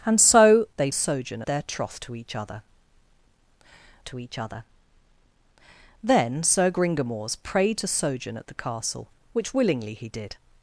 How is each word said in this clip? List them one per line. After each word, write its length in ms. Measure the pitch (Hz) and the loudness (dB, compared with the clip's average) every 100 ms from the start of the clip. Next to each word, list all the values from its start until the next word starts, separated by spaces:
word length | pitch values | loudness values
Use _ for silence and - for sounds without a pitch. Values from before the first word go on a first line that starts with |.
And 140 | - 220 | 2 4
so 460 | - 233 214 226 - - | 8 10 10 8 4 -2
they 140 | 139 | -2
sojourn 500 | - - 139 120 110 113 | -2 -4 -4 -6 -8 -6
their 160 | 143 | -6
troth 380 | - - 110 - | -6 -8 -8 -8
to 140 | - 117 | -12 -12
each 200 | 117 117 | -10 -10
other 280 | 104 107 _ _ _ _ _ _ _ _ _ _ _ - - _ - | -10 -12 _ _ _ _ _ _ _ _ _ _ _ -20 -20 _ -14
to 140 | 127 | -12
each 180 | 123 - | -10 -8
other. 260 | 110 113 - _ _ _ _ _ _ _ _ _ - - - _ | -8 -10 -16 _ _ _ _ _ _ _ _ _ -20 -20 -20 _
Then 400 | 220 240 120 139 | 2 4 4 0
Sir 260 | 165 - 185 | 0 4 2
Gringamors 680 | 180 175 156 123 110 107 - | 2 0 0 -2 -6 -8 -10
prayed 380 | - 196 196 | -4 0 0
to 120 | 220 196 | 0 -4
sojourn 500 | - 156 127 - 113 | -2 -2 -4 -8 -12
at 100 | - | -12
the 80 | |
castle, 540 | - 135 113 - 113 110 _ _ | -10 -8 -6 -8 -10 -14 _ _
which 200 | 233 214 | -6 -2
willingly 400 | 269 226 131 107 | 0 2 0 -4
he 160 | 110 117 | -12 -12
did. 280 | 113 104 - _ _ | -12 -12 -16 _ _